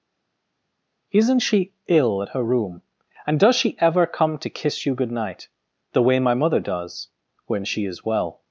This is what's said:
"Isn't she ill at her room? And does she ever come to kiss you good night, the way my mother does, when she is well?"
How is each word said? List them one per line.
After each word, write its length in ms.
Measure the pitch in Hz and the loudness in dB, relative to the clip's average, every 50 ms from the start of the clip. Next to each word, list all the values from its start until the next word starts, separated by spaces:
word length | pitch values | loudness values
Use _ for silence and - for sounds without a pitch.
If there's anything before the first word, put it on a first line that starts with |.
| _ _ _ _ _ _ _ _ _ _ _ _ _ _ _ _ _ _ _ _ _ _ | _ _ _ _ _ _ _ _ _ _ _ _ _ _ _ _ _ _ _ _ _ _
"Isn't 300 | - 208 220 240 262 254 | 2 2 4 4 2 2
she 320 | - - - 202 180 - _ _ _ | 2 2 0 0 0 -2 _ _ _
ill 360 | - 175 156 135 113 101 98 | 2 2 4 4 4 0 -2
at 100 | 101 - | -4 -4
her 140 | - 135 | -4 -4
room? 400 | 120 113 127 123 107 92 87 90 _ _ _ _ _ _ _ - - | -2 0 0 0 0 -4 -8 -14 _ _ _ _ _ _ _ -8 -4
And 120 | - 156 143 | -2 2 4
does 160 | 196 226 247 | 4 4 4
she 200 | - - 208 - - | 2 -2 -4 -2 0
ever 260 | 170 165 165 180 170 | 0 2 2 2 0
come 320 | 165 - - 160 156 156 147 | 0 0 0 0 0 0 -6
to 100 | - 127 | -8 -10
kiss 360 | _ - - 151 - - - | _ -4 -4 -4 -4 -2 -4
you 100 | 147 127 | -4 -2
good 160 | 123 131 113 | -2 -2 -4
night, 360 | 120 117 110 98 87 - - _ _ _ _ _ _ _ _ _ | -2 -4 -4 -6 -8 -12 -18 _ _ _ _ _ _ _ _ _
the 100 | - 131 | 0 2
way 180 | 120 127 131 131 | 4 4 4 4
my 140 | 127 123 120 | 2 2 2
mother 260 | 123 143 165 160 107 | 2 0 0 0 0
does, 500 | 87 104 92 87 90 87 - - - _ _ _ _ _ _ _ _ | -2 -2 -6 -6 -6 -10 -12 -16 -16 _ _ _ _ _ _ _ _
when 200 | - 113 101 98 | -6 -4 -4 -4
she 200 | - - 110 104 | -4 -4 -4 -4
is 200 | 95 87 - _ | -6 -6 -6 _
well?" 360 | 110 110 104 92 85 - _ _ _ | -4 -2 -2 -2 -4 -8 _ _ _